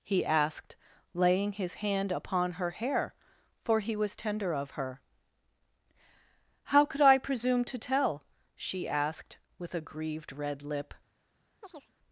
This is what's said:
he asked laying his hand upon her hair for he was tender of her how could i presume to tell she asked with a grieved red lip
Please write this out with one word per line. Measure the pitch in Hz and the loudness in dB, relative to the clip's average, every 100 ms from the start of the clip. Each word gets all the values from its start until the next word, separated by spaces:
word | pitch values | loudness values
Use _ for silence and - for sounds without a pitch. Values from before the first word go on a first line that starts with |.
he | - 185 | 0 0
asked | - 156 151 - - - - - _ | 2 2 2 -4 -16 -20 -20 -20 _
laying | 170 180 185 202 | 2 4 4 0
his | 196 180 | -4 -6
hand | - 208 196 196 | -4 -2 0 0
upon | 156 - 185 180 | -2 0 0 0
her | 165 175 | -2 -4
hair | - 247 262 127 _ _ _ _ _ | -2 -2 0 -2 _ _ _ _ _
for | - 220 | 0 2
he | 202 | 2
was | 208 208 | -2 -2
tender | - 220 214 196 | -2 -4 -2 0
of | 147 143 | -2 -2
her | - 131 131 _ _ _ _ _ _ _ _ _ _ - _ _ _ _ _ | -4 -6 -6 _ _ _ _ _ _ _ _ _ _ -20 _ _ _ _ _
how | - 285 | 4 4
could | 285 277 | 4 6
i | 277 269 | 8 8
presume | 269 254 247 247 | 4 -2 2 2
to | 240 233 | 0 -4
tell | - 269 254 143 _ _ _ | -2 0 0 -2 _ _ _
she | - - 185 170 | -10 -6 -4 -2
asked | 147 147 160 - - _ _ | 0 -2 -4 -14 -20 _ _
with | 175 | -6
a | 170 | -6
grieved | 156 151 160 156 - | -6 -6 -4 -6 -8
red | 139 147 143 | -6 -4 -4
lip | 143 147 143 - _ _ _ _ _ _ 403 302 _ _ _ | -4 -6 -6 -14 _ _ _ _ _ _ -18 -18 _ _ _